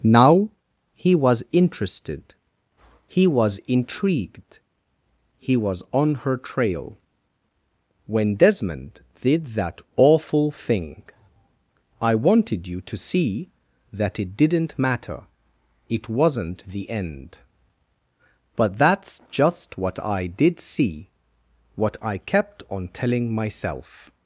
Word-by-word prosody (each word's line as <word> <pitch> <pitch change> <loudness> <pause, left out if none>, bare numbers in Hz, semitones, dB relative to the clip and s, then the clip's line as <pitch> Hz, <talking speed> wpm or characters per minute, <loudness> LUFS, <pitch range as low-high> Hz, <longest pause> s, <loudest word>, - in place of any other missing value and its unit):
Now 130 - +8 0.5
he 180 0 +2
was 125 -7 +4
interested; 170 - -1 0.7
he 185 +1 +3
was 110 - +2
intrigued; 125 - -2 0.8
he 130 -1 +1
was 95 -5 -2
on 150 +3 +2
her 130 -2 0
trail. 115 -7 -4 1.1
"When 105 -1 0
Desmond 90 - +2 0.2
did 140 -2 0
that 90 -4 -4 0.2
awful 150 +1 +5
thing. 95 - -4 1.0
I 115 0 +3
wanted 110 - +3
you 90 0 -8
to - - -9
see - - -1 0.4
that 105 0 -4
it 100 -1 -6
didn't 165 0 +2
matter, 130 -3 -2 0.7
it 115 +1 -4
wasn't 120 - 0
the 100 +1 -9
end." 80 -11 -8 1.2
"But - - +1
that's - - +2
just - - 0
what 95 0 -4
I 100 -4 -3
did 130 - +2
see, 80 -6 -2 0.7
what 110 0 -2
I 105 -4 -4
kept 205 - -1
on 95 -2 -7
telling 120 +2 -2
myself. 110 -3 -5
115 Hz, 110 wpm, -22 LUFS, 100-150 Hz, 1.2 s, Now